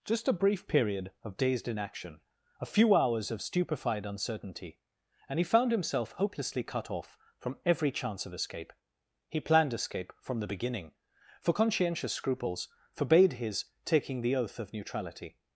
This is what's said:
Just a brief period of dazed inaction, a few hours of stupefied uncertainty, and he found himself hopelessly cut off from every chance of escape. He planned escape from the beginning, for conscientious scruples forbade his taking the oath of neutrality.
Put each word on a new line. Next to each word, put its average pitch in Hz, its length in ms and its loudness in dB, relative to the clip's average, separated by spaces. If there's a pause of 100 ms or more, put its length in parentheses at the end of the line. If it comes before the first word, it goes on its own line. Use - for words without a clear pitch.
Just - 240 0
a 254 60 4
brief 196 340 2
period 101 440 0 (120)
of 104 140 -8
dazed 131 300 0
inaction, 101 540 -6 (380)
a 131 60 -6
few 214 300 6
hours 120 340 2
of 107 120 -4
stupefied 127 640 -2
uncertainty, 101 760 -8 (500)
and 135 80 -2
he 170 60 2
found 240 280 4
himself 151 420 -2
hopelessly 143 500 -4
cut - 260 -6
off - 300 -8 (180)
from 131 280 -6
every 160 260 4
chance 104 340 -6
of 90 80 -8
escape. - 400 -8 (540)
He 156 120 -4
planned 156 340 4
escape - 460 -6
from 123 200 -4
the 104 80 -2
beginning, 101 460 -6 (460)
for - 140 0
conscientious 175 600 0
scruples - 540 -2 (240)
forbade 160 420 6
his 110 320 -4 (200)
taking 139 360 0
the 120 140 2
oath 123 240 -2
of 107 140 -8
neutrality. 98 640 -6 (180)